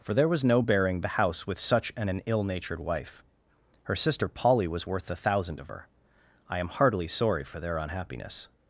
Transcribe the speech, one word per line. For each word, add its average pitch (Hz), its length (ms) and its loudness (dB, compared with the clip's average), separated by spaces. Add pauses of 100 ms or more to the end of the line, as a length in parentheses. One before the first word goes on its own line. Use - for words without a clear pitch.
for - 120 -6
there 139 140 6
was 165 160 2
no 123 180 6
bearing 95 420 2
the 90 180 -2
house 90 260 2
with 98 140 -6
such - 360 0
an 104 120 -4
an 95 180 -2
ill 113 160 0
natured 90 380 -4
wife: 78 420 -6 (640)
her 101 120 -2
sister 143 320 0
Polly 120 400 2
was 85 180 -4
worth 92 260 -6
a 87 60 -4
thousand 90 420 0
of 73 100 -14
her! - 200 -16 (640)
I 90 80 -4
am 90 100 -2
heartily 98 400 2
sorry 92 380 0
for 80 160 -12
their 82 160 -4
unhappiness. 78 720 -6 (200)